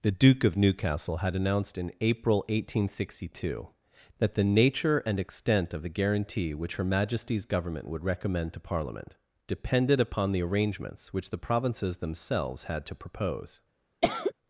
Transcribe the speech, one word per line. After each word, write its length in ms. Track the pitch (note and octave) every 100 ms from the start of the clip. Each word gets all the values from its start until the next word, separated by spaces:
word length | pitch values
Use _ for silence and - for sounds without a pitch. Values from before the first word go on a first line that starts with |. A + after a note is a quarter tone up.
The 80 | G#2+
Duke 360 | F#2+ C3 C3
of 100 | A2
Newcastle 600 | G2 G2+ F#2 F2+ D2 - E2
had 180 | F#2+
announced 420 | F#2 G2 G2+ G2 F#2
in 140 | F2+ -
April 460 | A2 A2+ A#2 G#2 -
eighteen 400 | A2 G2 A2+ G2+
sixty 500 | - G2 - F2 -
two 300 | F2 A#1 - _ _ _ - _
that 160 | G#2
the 100 | -
nature 540 | G2+ G#2 B2+ - D#3+ D3+
and 200 | A2 G2
extent 540 | F#2 - - G#2+ E2
of 80 | D#2+
the 80 | E2
guarantee 640 | E2+ G2 G#2 G#2 - E2
which 240 | D2 E2+ -
Her 80 |
Majesty's 580 | F#2 F#2+ G#2 A#2 - A2
government 460 | - F#2 E2+ D#2 -
would 160 | D#2
recommend 480 | F2+ F2+ G2+ F2+ E2
to 80 | D#2+
parliament 560 | - F2 C#2 G#1+ G1+ - _ _ -
depended 520 | - - B2+ B2+ C3+
upon 320 | A2+ - G2
the 120 | F#2+
arrangements 680 | F2 G2+ G#2 G2 G1+ - -
which 200 | F#2+ -
the 60 | F#2
provinces 600 | - A#2+ B2+ A#2 F#2+ F2
themselves 680 | E2 D#2+ - A2+ C2+ C2
had 220 | - D#2+
to 100 | -
propose. 640 | - - - G2 C#2+ - - _ _ _ _ - C6+ - -